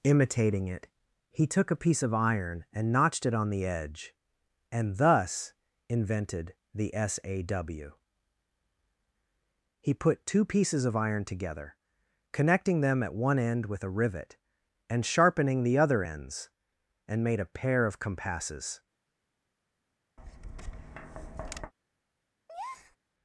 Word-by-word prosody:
Imitating 120 -8 +3
it, 90 -1 -9 0.4
he 155 - +1
took 195 +6 +1
a 170 - +2
piece 165 -2 +2
of 125 -4 0
iron 100 -7 0
and 110 +2 -2
notched 135 +4 +3
it 125 -2 +1
on 105 -2 0
the 95 -2 -2
edge, 80 -4 -7 0.6
and 110 -4 -3
thus 150 - +3 0.4
invented 105 -6 -3 0.2
the 105 -1 -4
S 105 -2 -1
A 95 -1 -5
W. 85 -5 -7 1.9
He 140 - 0
put 160 +2 +1
two 205 +2 +3
pieces 180 -9 +1
of 120 -2 0
iron 110 -2 0
together, 80 -7 -9 0.5
connecting 175 +3 +3
them 135 -2 +2
at 100 - -6
one 130 +7 +2
end 115 -2 -1
with 100 -2 -7
a 95 - -5
rivet, 100 -3 -3 0.5
and 120 0 -1
sharpening 155 -7 +4
the 120 +2 +3
other 140 -9 +4
ends, 75 -6 -8 0.6
and 110 +2 -1
made 115 -3 0
a 95 - -4
PAIR 125 +5 +1
OF 100 - -5
COMPASSES. 95 -5 -6
110 Hz, 120 wpm, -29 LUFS, 95-135 Hz, 1.9 s, sharpening